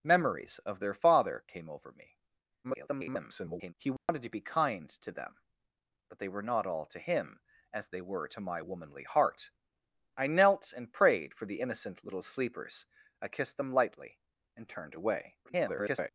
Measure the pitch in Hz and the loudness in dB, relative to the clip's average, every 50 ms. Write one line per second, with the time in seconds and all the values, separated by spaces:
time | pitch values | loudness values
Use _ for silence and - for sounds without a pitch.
0 | _ 151 175 180 165 123 87 - - - - - _ - 101 95 101 101 98 - | _ 6 6 6 6 2 0 -2 -6 -10 -10 -6 _ -6 -6 -2 -2 -2 -2 6
1 | - 170 165 143 110 92 65 58 _ - - 90 82 78 76 71 - 65 60 - | 8 10 10 10 6 4 -2 -6 _ -12 -12 -12 -10 -10 -12 -12 -14 -18 -18 -20
2 | - _ _ _ _ _ _ _ _ _ _ _ _ 127 135 - - - 139 135 | -20 _ _ _ _ _ _ _ _ _ _ _ _ -4 -4 -4 -4 -6 -6 -4
3 | - - 131 110 73 - - - 98 80 82 85 95 90 87 _ - 139 131 - | -4 -4 -6 -6 -6 -8 -8 -8 -6 -6 -6 -8 -10 -12 -14 _ -4 -4 -4 -2
4 | _ - 165 143 117 110 - 104 - - - 165 156 139 110 90 73 69 - - | _ -2 -2 -2 -6 -6 -8 -8 -10 -2 0 2 2 2 0 -6 -10 -14 -18 -12
5 | - 104 90 - - - - _ _ _ _ _ _ _ _ _ _ _ _ _ | -12 -10 -10 -8 -12 -12 -14 _ _ _ _ _ _ _ _ _ _ _ _ _
6 | _ _ - _ 104 95 92 104 104 120 120 110 98 92 85 78 78 - - 87 | _ _ -10 _ -8 -6 -6 -6 -4 0 0 0 0 0 -2 -4 -4 -8 -12 -10
7 | - 170 175 143 85 64 50 _ _ _ _ _ _ _ - 107 101 - - 92 | -2 0 0 0 0 -4 -14 _ _ _ _ _ _ _ -8 -8 -8 -6 -8 -8
8 | 90 92 98 87 76 - - 110 101 92 87 85 80 87 92 90 80 73 71 69 | -6 -4 -4 -4 -4 -6 -6 -8 -6 -4 -4 -6 -6 -8 -10 -10 -10 -14 -14 -16
9 | 67 - - 151 135 - - - - - _ _ _ _ _ _ _ _ _ _ | -14 2 4 6 6 4 2 -4 -18 -18 _ _ _ _ _ _ _ _ _ _
10 | _ _ _ - 135 139 156 180 196 196 196 - - - - 123 120 - - - | _ _ _ -2 -2 2 6 8 8 8 8 4 -4 -12 -10 -10 -12 -12 2 6
11 | 202 175 120 87 73 69 - - 117 95 98 78 127 127 110 - - 104 90 - | 6 6 6 4 0 -8 -8 -10 -8 -6 -4 -4 -2 -4 -4 -4 -6 -8 -10 -10
12 | - - 95 92 87 - - 135 131 113 - - 60 - - - - _ _ - | -10 -6 -6 -6 -6 -6 -2 -2 -2 -2 -2 -8 -10 -8 -8 -10 -10 _ _ -20
13 | - _ _ _ - - - - 135 - - - 143 135 127 127 120 - - - | -20 _ _ _ -10 -8 -4 -4 -4 -4 -4 -6 -6 2 4 4 4 4 0 -12
14 | 69 55 - _ _ _ _ _ _ _ _ 117 113 - - - 80 73 76 80 | -18 -18 -20 _ _ _ _ _ _ _ _ -18 -16 -12 -12 -12 -12 -10 -12 -2
15 | 90 110 101 - - - _ _ _ - - 180 151 95 82 - - - 135 123 | 0 0 0 0 -4 -12 _ _ _ -4 0 0 0 0 0 -2 0 0 0 -2
16 | - - | 0 -2